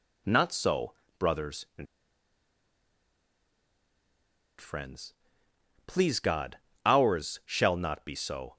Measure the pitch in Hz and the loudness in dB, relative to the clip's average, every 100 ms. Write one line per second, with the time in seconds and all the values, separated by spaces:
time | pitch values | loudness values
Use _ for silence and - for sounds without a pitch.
0 | _ _ - 120 - - 95 71 60 _ | _ _ 0 2 2 0 0 0 -4 _
1 | _ _ 87 76 73 - - - 71 _ | _ _ 0 0 -6 -10 -16 -16 -18 _
2 | _ _ _ _ _ _ _ _ _ _ | _ _ _ _ _ _ _ _ _ _
3 | _ _ _ _ _ _ _ _ _ _ | _ _ _ _ _ _ _ _ _ _
4 | _ _ _ _ _ - - 73 67 67 | _ _ _ _ _ -20 -10 -10 -10 -14
5 | - _ _ _ _ _ _ _ - 180 | -18 _ _ _ _ _ _ _ -6 0
6 | 180 123 - 80 65 - _ _ 107 135 | 2 2 0 -2 -4 -12 _ _ 4 6
7 | 123 85 73 - - - 107 90 85 76 | 6 2 -4 -12 -8 2 2 4 -2 -4
8 | - 69 - 67 64 | -8 -10 -8 -8 -8